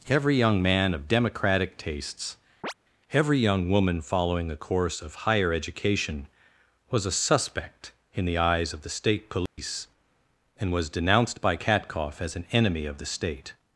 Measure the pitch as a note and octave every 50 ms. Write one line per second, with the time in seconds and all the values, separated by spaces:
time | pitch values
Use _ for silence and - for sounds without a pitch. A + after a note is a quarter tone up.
0 | _ - B2+ D3+ C#3+ C#3+ C#3+ C3 A#2 A2+ G#2 F#2+ F2+ F#2 F#2 F#2+ F#2+ F#2+ F2 D2
1 | C#2+ D2+ A2+ A#2+ A#2+ G#2+ - - - G2 F#2+ F#2 F#2 F2+ - - - E2 D2+ D2
2 | - - - - - - - _ _ _ _ _ - - - _ _ _ _ _
3 | _ _ - C#3 - D3 D3 C#3 A#2 G#2 G2 F#2+ F2 F2 G2 G2+ F#2+ F#2 F2 E2
4 | D#2+ - G2+ F#2 F2 F2 F2 F2 E2+ E2 D2+ - - - F#2+ F#2 F2+ E2+ - -
5 | D#2 D#2 - - - A2 A2 G#2 F#2+ E2+ E2 E2 D#2 E2+ - - - G#2 G#2 F#2+
6 | - - D#2 C#2+ C#2 - _ _ _ _ _ _ _ _ _ _ _ _ - A2+
7 | F#2+ F#2+ E2+ - - - D#3 B2+ - - - - E2 - _ _ - - _ _
8 | _ _ _ G#2+ F#2 F2 E2+ E2+ E2+ E2+ E2+ E2+ E2+ D#2+ - D#2 D2+ E2 - -
9 | - A2+ G#2+ G#2 - - - F#2+ F2 - _ - - - - - - _ _ _
10 | _ _ _ _ _ _ _ _ _ _ _ - G#2+ F2+ F2 F2 E2 D#2+ - F2+
11 | E2+ F#2 G2 A#2 A#2+ - - - - G2 E2+ D#2+ - - G#2+ G2 - - - E2
12 | D2+ D2 - - F2+ E2 - F#2 E2 - - A#2 A#2 G2+ E2+ D#2+ D2+ D2 C#2+ C#2+
13 | D#2 - - - - F2 D2 C#2 - - - _ _ _ _